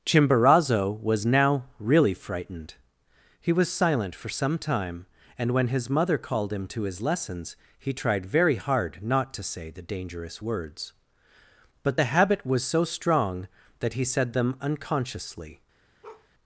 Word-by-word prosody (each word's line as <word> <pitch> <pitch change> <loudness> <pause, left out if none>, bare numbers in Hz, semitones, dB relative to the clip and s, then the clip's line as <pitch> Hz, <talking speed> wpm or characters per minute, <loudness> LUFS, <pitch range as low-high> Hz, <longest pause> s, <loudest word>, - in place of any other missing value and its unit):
Chimborazo 135 - +5
was 110 -1 0
now 140 +1 +4
really 125 0 +5
frightened. 90 -2 -9 0.7
He 170 - +1
was 180 0 +2
silent 145 - +1
for - - -11
some 150 +3 -1
time; 90 - -4 0.3
and 120 0 -1
when 130 0 +2
his 130 0 -3
mother 160 +2 +2
called 105 -4 -4
him 100 -2 -4
to 110 - -5
his 95 -1 -6
lessons 115 - -4 0.2
he 135 0 -5
tried 110 -8 -1
very 155 - +4
hard 110 - -2
not 130 +3 0
to 100 - -8
say 85 -3 -6
the 85 +3 -15
dangerous 85 -2 -9
words. 105 -9 -6 0.9
But 140 0 -1
the 155 - +4
habit 185 - +3
was 130 -1 0
so 165 +5 +2
strong 150 - 0 0.3
that 115 -1 -2
he 130 +2 -1
said 125 -1 0
them 125 +1 0
unconsciously. 145 -2 -5
125 Hz, 150 wpm, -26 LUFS, 100-145 Hz, 0.9 s, Chimborazo